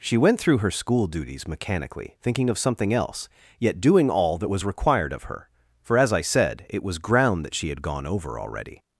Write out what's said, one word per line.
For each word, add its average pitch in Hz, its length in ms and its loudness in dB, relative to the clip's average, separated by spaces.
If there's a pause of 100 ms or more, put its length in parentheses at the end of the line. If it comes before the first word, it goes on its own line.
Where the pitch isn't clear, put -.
She - 140 0
went 185 220 6
through 151 180 4
her 101 140 0
school 120 340 0
duties 71 420 -8
mechanically, - 760 -6
thinking 123 260 0
of 117 80 -2
something 113 340 -2
else, - 380 -4 (300)
yet 104 200 0
doing 147 300 6
all 85 300 2
that 98 100 -2
was 98 180 -2
required 101 520 0
of 65 100 -10
her; - 240 -14 (340)
for, 117 160 2
as 127 140 4
I 90 80 0
said, 78 480 0
it - 160 -4
was 90 140 -4
ground 101 480 2
that - 80 -10
she - 160 -4
had 71 120 -6
gone 71 240 -6
over 76 320 -4
already. 53 460 -10 (160)